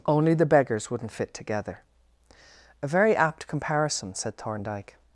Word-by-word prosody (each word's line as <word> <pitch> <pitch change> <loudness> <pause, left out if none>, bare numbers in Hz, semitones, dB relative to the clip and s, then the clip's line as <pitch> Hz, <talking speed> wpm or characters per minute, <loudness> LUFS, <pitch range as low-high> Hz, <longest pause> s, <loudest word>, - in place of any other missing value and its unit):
Only 155 +2 +4
the 165 0 +4
beggars 125 -8 +3
wouldn't 120 -3 -7
fit - - -6
together." 105 -3 -7 1.0
"A 145 - -4
very 205 +8 +5
apt 160 0 +1
comparison," 150 -9 -2
said 110 0 -5
Thorndyke. 105 -3 -8
140 Hz, 140 wpm, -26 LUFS, 110-155 Hz, 1.0 s, very